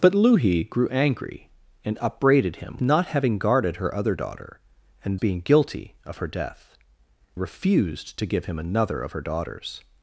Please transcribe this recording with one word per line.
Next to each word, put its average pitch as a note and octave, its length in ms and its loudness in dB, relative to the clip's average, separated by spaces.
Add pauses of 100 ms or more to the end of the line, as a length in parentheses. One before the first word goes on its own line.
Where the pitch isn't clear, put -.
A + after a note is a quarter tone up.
But F#3 140 6
Louhi D#3 480 4
grew A#2+ 260 -2
angry - 600 -2 (340)
and G#2+ 160 -2
upbraided A#2+ 560 2
him F#2 240 -12
not D3 260 2
having C3 300 0
guarded G#2+ 400 0
her F#2 160 -2
other G#2 220 0
daughter, G1+ 460 -10 (420)
and G2 160 -2
being F#2 240 0
guilty C3 560 0 (100)
of D2+ 120 -10
her E2 100 -6
death, - 500 -8 (560)
refused F#2 840 -2
to G#2+ 80 -2
give F2+ 200 -2
him D#2+ 140 -4
another E2+ 420 -2
of C2 100 -6
her D#2 100 -6
daughters. - 600 -8 (200)